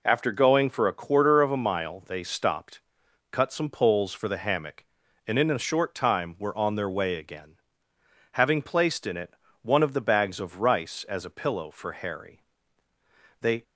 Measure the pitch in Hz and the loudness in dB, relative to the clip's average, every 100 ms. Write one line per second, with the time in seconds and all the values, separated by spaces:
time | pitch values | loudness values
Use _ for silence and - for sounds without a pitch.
0 | - 117 127 101 131 139 135 - 104 - | 2 2 0 4 6 6 2 2 0 0
1 | - 143 147 147 143 135 113 87 80 90 | 0 4 6 4 4 0 -2 -2 -4 -10
2 | - 92 85 - 107 78 - - _ _ | -8 -8 -6 -2 -2 -2 -10 -20 _ _
3 | _ _ _ - 131 - 151 - 120 104 | _ _ _ -4 -2 -2 -8 2 2 4
4 | 98 - 104 95 101 92 76 - _ _ | -2 -6 -6 -4 -2 -4 -6 -16 _ _
5 | _ _ - 117 156 131 - 160 170 - | _ _ -4 0 0 -2 -2 -2 -2 0
6 | 127 95 85 85 104 104 107 104 101 95 | 0 0 -2 -6 -8 -2 -2 0 -2 -2
7 | 95 85 73 76 76 76 _ _ _ _ | -2 -2 -8 -16 -18 _ _ _ _ _
8 | _ _ _ - 131 156 - 175 170 - | _ _ _ 0 2 2 0 0 0 0
9 | 107 90 87 _ _ _ 110 143 151 131 | -6 -8 -10 _ _ _ 2 2 4 0
10 | 113 104 101 90 92 90 120 104 82 - | 2 2 2 -4 -10 0 2 2 -2 -14
11 | - 98 85 - 147 101 78 - 87 80 | -8 -8 -8 -6 -4 -4 -8 -10 -12 -8
12 | 92 78 - - _ _ _ _ _ _ | -8 -8 -14 -20 _ _ _ _ _ _
13 | _ _ _ _ 117 117 _ | _ _ _ _ -2 -2 _